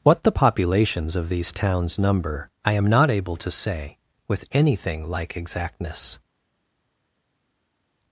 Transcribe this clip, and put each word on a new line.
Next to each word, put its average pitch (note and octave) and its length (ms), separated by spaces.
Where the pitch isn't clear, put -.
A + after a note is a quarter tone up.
What D#3+ 200
the G#3+ 80
populations F#2+ 840
of E2+ 140
these F2 240
towns F2+ 460
number F2 500
I G#2 80
am G2+ 140
not B2+ 240
able F#2 260
to - 160
say D#2 460
with G2+ 200
anything F#2+ 600
like E2+ 260
exactness. - 840